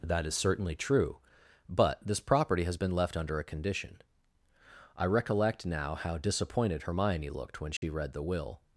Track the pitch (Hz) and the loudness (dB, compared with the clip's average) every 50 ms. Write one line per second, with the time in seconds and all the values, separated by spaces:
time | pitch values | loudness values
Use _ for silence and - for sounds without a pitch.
0 | 85 82 85 85 80 78 - - - 98 95 - 98 85 78 - - - 135 131 | -2 0 0 0 0 -2 -2 2 2 2 2 2 0 -4 -4 -4 0 4 4 4
1 | 87 71 - - _ _ - - - - - _ _ - 90 87 110 76 - - | 4 2 -2 -10 _ _ -20 -20 -20 -20 -20 _ _ -2 4 4 4 4 4 -2
2 | - 104 104 - - - 139 143 156 - 95 87 85 90 87 87 98 92 90 87 | -4 -4 -4 -4 2 4 4 4 6 2 2 2 2 -2 -2 -2 -2 0 2 2
3 | 87 85 - 85 80 76 78 76 73 - - 78 80 98 95 - - - - - | 0 0 0 -4 -4 -2 -4 -4 -4 -6 -8 -4 -2 -2 -2 -4 -6 -10 -16 -20
4 | - _ _ _ _ _ _ _ _ _ _ _ - - - - - - _ - | -20 _ _ _ _ _ _ _ _ _ _ _ -20 -20 -20 -20 -20 -20 _ -2
5 | 87 92 101 117 117 - 110 104 104 110 110 - - 90 85 76 73 71 78 - | 2 4 4 2 2 2 2 2 2 2 0 -2 -4 -2 -2 -2 -2 -2 -4 -4
6 | - 85 82 80 - 101 - - 104 - - 123 117 104 82 76 - - 87 90 | -4 -4 -4 0 0 -2 0 0 -2 -2 0 0 2 2 0 -2 -2 -2 0 0
7 | 98 104 90 80 73 71 69 67 - - - - 76 76 73 - - 80 76 78 | 2 2 0 0 -4 -6 -6 -8 -8 -10 -8 -8 -8 -6 -4 -4 -4 -4 -2 -2
8 | 73 71 69 76 - 87 92 85 73 57 - - _ _ _ | -4 -4 -4 -6 -4 -2 -2 -2 -4 -6 -12 -14 _ _ _